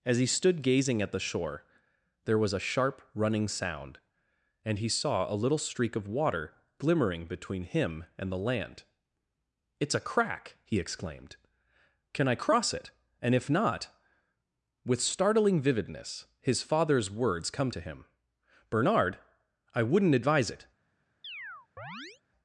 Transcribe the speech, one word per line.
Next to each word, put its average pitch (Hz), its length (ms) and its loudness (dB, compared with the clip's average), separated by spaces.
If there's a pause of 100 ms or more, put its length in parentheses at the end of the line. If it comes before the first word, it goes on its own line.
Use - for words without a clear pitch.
As 123 140 2
he 127 80 4
stood 175 380 2
gazing 131 380 2
at 95 100 -2
the 95 80 -2
shore 80 460 -4 (600)
there 110 140 2
was 104 140 2
a 95 60 -2
sharp, - 420 -2 (140)
running 107 320 2
sound, 71 520 -6 (640)
and 110 140 -2
he 107 120 -2
saw 107 420 0
a 104 100 0
little 139 160 2
streak - 380 -2
of 101 120 -4
water 104 460 -2 (240)
glimmering 117 480 0
between 92 380 -6
him 87 420 -4 (100)
and 95 160 -6
the 92 60 -4
land. 95 460 -4 (960)
"It's 139 160 0
a 110 100 -2
crack!" - 600 -4
he 101 160 0
exclaimed. 73 560 -10 (760)
"Can 139 140 0
I 120 80 2
cross 208 380 2
it? - 180 -10 (300)
And 123 140 4
if 120 140 0
not 143 400 0 (960)
With 120 160 0
startling 202 600 4
vividness 104 680 -2 (120)
his - 240 0
father's 147 480 2
words 101 400 -2
come 131 200 -2
to 82 100 -8
him: 73 240 -12 (640)
"Bernard, 113 480 2 (560)
I 123 80 0
wouldn't 160 320 4
advise 127 380 2
it." - 160 -14 (1800)